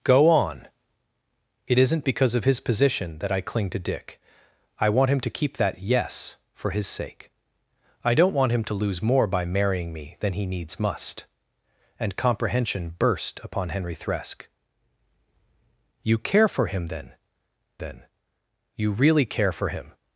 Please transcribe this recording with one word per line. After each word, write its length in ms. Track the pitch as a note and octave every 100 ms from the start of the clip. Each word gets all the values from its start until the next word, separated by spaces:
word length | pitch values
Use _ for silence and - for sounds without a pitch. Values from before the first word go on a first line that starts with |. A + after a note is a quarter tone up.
"Go 260 | - C3 D#3
on." 380 | D#3+ F2 C#2 - _ _ _ _ _ _ _ _ _ -
"It 120 | B2+
isn't 260 | B2+ D#3
because 300 | C3+ A#2+ B2+
of 100 | A#2
his 160 | B2+ C3
position 580 | - G#2 C3+ - E2+ D#2+
that 140 | G2
I 80 | F#2+
cling 300 | - A#2 G2
to 80 | F#2
Dick. 420 | F2 E2+ - - _ _ _ _ _ _
I 100 | G#2+
want 220 | A2+ C3
him 100 | C#3
to 100 | A#2+
keep 280 | - C#3+ -
that 220 | G2+ -
yes 560 | G2 B2 F2+ - - - _
for 160 | _ G2+
his 180 | F#2 G2+
sake. 420 | - D#2 - - _ _ _ _ _ _ _
I 120 | A#2+
don't 200 | A#2+ F#3
want 180 | D3+ B2+
him 120 | A#2+
to 100 | G#2+
lose 280 | G2+ G#2 F2+
more 240 | A2 C3 G#2+
by 180 | F#2
marrying 480 | F2 F#2+ G2+ F#2 E2+
me 240 | D#2+ D2+ -
than 120 | G2+
he 140 | F2 F#2+
needs 340 | F2+ E2 -
must"; 460 | G#2 - - - - _ _ _ _ _ _ _
and 180 | G#2+ -
comprehension 800 | B2+ A#2+ G#2+ A#2 A#2 F#2 E2+ E2
burst 420 | B2+ F2+ - -
upon 260 | - - F2+
Henry 240 | F#2+ F2
Thresk. 540 | E2+ - E2+ - - - _ _ _ _ _ _ _ _ _ _ _ _ _ _ _
"You 160 | A2+ A2+
care 300 | - G3 A3
for 200 | - F#2+
him 200 | F#2+ E2+
then 260 | D#2+ C2+ - _ _ _ _ _ _
then! 260 | D2+ B1+ - _ _ _ _ _ _ -
You 160 | G#2+
really 320 | G2+ C#3+ D#3
care 300 | B2 - G2+
for 160 | - E2+
him?" 240 | E2 D2 _ _